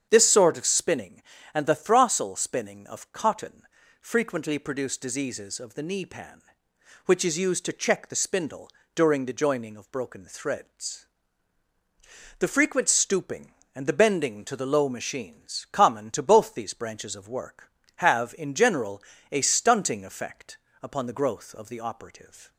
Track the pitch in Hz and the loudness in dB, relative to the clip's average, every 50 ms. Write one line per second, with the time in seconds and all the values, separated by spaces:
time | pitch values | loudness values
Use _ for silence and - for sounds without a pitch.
0 | _ _ 208 226 - - - 214 185 160 151 127 - - - - - - 170 127 | _ _ 6 6 6 8 6 6 6 6 4 2 -2 0 0 0 0 -2 -4 -4
1 | 98 87 90 - _ - - - - - _ 151 147 156 151 - - - 220 254 | -4 -12 -20 -20 _ -20 -20 -20 -20 -8 _ -2 0 0 0 0 2 4 4 6
2 | 262 214 - - 123 98 92 - - - - 131 107 101 101 101 101 - - - | 6 4 2 -4 -4 -6 -6 -8 -6 -4 -4 -6 -6 -8 -16 -20 -16 -16 -16 -16
3 | - _ - - - 220 202 - - - _ - _ _ _ _ _ _ _ _ | -16 _ -12 0 0 0 0 0 -10 -14 _ -20 _ _ _ _ _ _ _ _
4 | _ - - 233 226 226 - 165 139 156 151 139 _ 160 135 135 139 127 - - | _ -2 0 0 0 0 -6 -6 -4 -4 -4 -4 _ -6 -4 -4 -4 -4 -6 -8
5 | - 127 117 139 139 127 104 113 101 98 - - 127 113 - 151 147 165 196 196 | -8 -6 -4 -4 -4 -6 -6 -10 -12 -12 -12 -12 -12 -12 -12 -10 -8 -6 -6 -6
6 | 170 - - 120 92 78 - _ _ _ _ _ _ _ _ _ _ - - - | -8 -10 -12 -16 -16 -16 -18 _ _ _ _ _ _ _ _ _ _ -20 -20 -10
7 | _ - 185 180 190 175 147 170 190 185 170 - - - - _ - - 202 - | _ 2 2 4 4 -2 0 0 0 0 -2 -2 -4 -6 -6 _ 0 0 0 0
8 | - _ - - - - - 190 165 123 95 85 87 - _ _ _ _ _ - | -2 _ -4 -4 -4 -2 -2 -2 -2 -4 -8 -12 -18 -20 _ _ _ _ _ 4
9 | 165 156 147 139 131 123 120 - 151 143 135 123 113 110 107 104 98 _ - 135 | 4 4 4 2 0 -6 -4 0 0 0 0 -2 -6 -12 -16 -18 -20 _ -8 -8
10 | 120 - - 98 90 82 - - - 147 123 - - _ _ _ - - - - | -8 -8 -12 -20 -18 -18 -18 -8 -4 -4 -4 -4 -8 _ _ _ -12 -12 -12 -12
11 | _ _ _ _ _ _ _ _ _ _ _ _ _ _ _ _ _ _ _ _ | _ _ _ _ _ _ _ _ _ _ _ _ _ _ _ _ _ _ _ _
12 | _ _ - - - - - _ 190 175 - 277 302 294 - 262 208 - - - | _ _ -20 -20 -20 -20 -4 _ -2 0 2 2 2 2 0 -2 0 2 2 2
13 | - _ 196 185 - - 110 76 73 _ _ _ _ _ _ 131 139 147 147 143 | 2 _ 0 -2 -2 -6 -12 -12 -12 _ _ _ _ _ _ -4 -4 -2 4 4
14 | 214 220 196 175 151 123 104 104 101 - 139 113 131 135 143 151 147 135 123 113 | 4 4 4 0 -2 -4 -4 -8 -12 -12 -8 -6 -2 0 2 2 2 2 -2 -6
15 | - - - 135 110 85 - _ _ - - - - _ - - 208 160 117 107 | -8 -8 -8 -8 -10 -12 -16 _ _ -12 -12 -12 -12 _ 4 4 4 4 4 0
16 | 107 113 - - 135 143 208 220 - - - 127 104 90 - _ 117 113 110 104 | -10 -6 -6 -6 4 6 6 6 6 2 -10 -10 -10 -10 -10 _ -10 -10 -8 -10
17 | - 107 95 104 95 101 123 123 87 - _ - - _ _ _ _ _ _ - | -12 -12 -12 -14 -12 -10 -8 -8 -8 -10 _ -20 -20 _ _ _ _ _ _ 2
18 | 180 170 131 117 123 113 - - 156 143 139 - 220 247 190 139 110 101 101 98 | 4 4 4 4 0 -6 -8 -10 -10 -8 2 4 4 4 4 0 -4 -6 -8 -12
19 | - - - _ _ _ 151 143 127 - - - - 226 247 208 170 - 127 101 | -16 -20 -20 _ _ _ -4 -2 0 2 0 2 4 4 4 4 2 -2 -4 -4
20 | 95 95 - - - - - _ - - - _ _ _ _ _ - - - 143 | -6 -14 -10 -10 -10 -10 -10 _ -20 -20 -20 _ _ _ _ _ -16 -8 -6 -6
21 | 127 120 110 131 143 131 104 87 - - - - 107 - 123 113 113 117 107 _ | -6 -6 -4 -2 -2 -2 -2 -4 -12 -18 -16 -16 -14 -12 -12 -8 -8 -8 -8 _
22 | - 85 _ - 87 - - - - - _ | -18 -20 _ -20 -20 -20 -20 -20 -20 -20 _